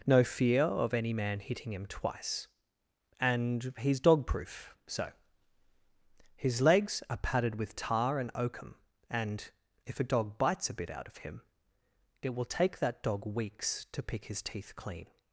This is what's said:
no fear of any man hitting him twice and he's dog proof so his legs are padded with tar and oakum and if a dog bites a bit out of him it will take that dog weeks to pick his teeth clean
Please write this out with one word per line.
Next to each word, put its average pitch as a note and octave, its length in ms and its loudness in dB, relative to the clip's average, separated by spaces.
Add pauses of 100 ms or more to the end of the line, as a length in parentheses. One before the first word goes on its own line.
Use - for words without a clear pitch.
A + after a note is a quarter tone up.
no B2+ 180 8
fear B2 400 4
of F3 300 0
any A2+ 200 0
man G#2 260 -2
hitting A2+ 340 -6
him F#2+ 120 -6
twice - 640 -6 (720)
and A#2+ 580 0
he's C3+ 220 2
dog D#3+ 260 8
proof - 500 -4 (120)
so - 260 -6 (1200)
his B2 240 -2
legs F3+ 500 4
are - 80 -4
padded A#2 400 0
with G#2+ 180 -4
tar B2+ 460 0
and A#2+ 120 -6
oakum - 440 -6 (320)
and G#2+ 420 -4 (340)
if - 140 -8
a C3 60 2
dog A2 340 0
bites E3+ 300 0
a - 100 -8
bit F2 100 -4
out - 200 -10
of - 100 -18
him - 240 -12 (800)
it C3 60 -2
will A#2+ 160 -2
take - 340 0
that B2 240 -2
dog G2+ 220 -2
weeks G#2+ 680 -4
to - 100 -6
pick - 260 -6
his G#2 140 -6
teeth - 360 -10
clean F2 320 -10 (240)